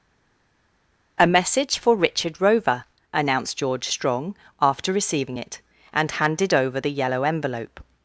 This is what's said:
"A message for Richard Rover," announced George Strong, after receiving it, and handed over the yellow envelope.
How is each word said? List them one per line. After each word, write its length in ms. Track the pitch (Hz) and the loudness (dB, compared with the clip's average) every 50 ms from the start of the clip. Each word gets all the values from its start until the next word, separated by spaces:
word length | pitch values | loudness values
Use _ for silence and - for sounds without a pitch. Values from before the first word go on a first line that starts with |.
| _ _ _ _ _ _ _ _ _ _ _ _ _ _ _ _ _ _ _ _ _ _ _ - | _ _ _ _ _ _ _ _ _ _ _ _ _ _ _ _ _ _ _ _ _ _ _ 2
"A 60 | 175 | 4
message 520 | 170 180 180 180 - - 262 285 - - - | 6 6 2 2 2 0 0 0 0 -4 0
for 180 | - 240 233 | 2 2 4
Richard 440 | 202 170 147 - - - 170 156 - | 4 2 0 0 -4 -6 -6 -4 0
Rover," 440 | 185 202 220 233 196 - 123 123 - _ _ _ _ _ - | 2 4 4 4 2 0 -2 -2 -6 _ _ _ _ _ -4
announced 440 | 156 147 139 131 131 117 - - | -2 0 0 -2 -2 -2 -6 -6
George 320 | - 147 131 127 - - - | -4 -2 -2 -2 -4 -4 -6
Strong, 480 | - - - 139 120 123 143 185 202 _ - - _ _ | -6 -2 0 -2 -2 -2 -4 -8 -12 _ -20 -20 _ _
after 320 | 147 139 135 - - 196 185 | 2 2 2 0 -4 -2 -2
receiving 440 | 202 196 - - 147 131 - 127 | -2 -2 -2 -2 -4 -4 -4 -8
it, 260 | 123 - - - - _ _ _ _ _ - | -10 -10 -12 -16 -20 _ _ _ _ _ -4
and 200 | - 151 156 151 | -2 -2 -2 0
handed 420 | - - 156 151 156 151 190 185 175 | 0 0 0 0 0 0 0 2 2
over 260 | 139 131 135 127 135 | 2 2 0 -2 -4
the 140 | 123 147 | -4 -4
yellow 320 | 143 139 131 131 131 127 135 | -2 -2 -2 0 0 0 0
envelope. 560 | 151 165 160 143 135 123 117 113 - _ - - _ _ _ | -2 -2 -2 -4 -4 -6 -6 -10 -12 _ -20 -20 _ _ _